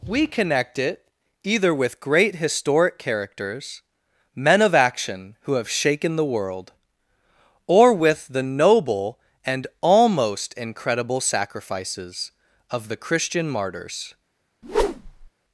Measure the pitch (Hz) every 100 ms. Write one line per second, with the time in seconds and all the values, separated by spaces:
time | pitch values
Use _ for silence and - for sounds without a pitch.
0 | 123 240 311 - 185 135 120 - 135 185
1 | _ _ _ _ 190 220 185 147 123 -
2 | 139 156 214 180 160 - - 147 180 -
3 | 139 110 98 - 98 117 - - _ _
4 | _ _ _ - 139 196 214 165 123 -
5 | - 95 95 - - 131 110 - 147 147
6 | 175 160 151 113 95 92 90 _ _ _
7 | _ _ _ _ _ _ - 185 247 202
8 | 156 151 - 131 131 135 165 226 135 101
9 | 101 - _ _ - 131 127 _ 160 208
10 | 240 170 113 98 - - 113 110 139 120
11 | 120 127 - 107 101 107 - 95 95 -
12 | 90 - - _ _ _ _ 123 107 110
13 | - 165 - 175 160 117 98 90 87 -
14 | - _ _ _ _ _ 269 415 403 -
15 | - - - _ _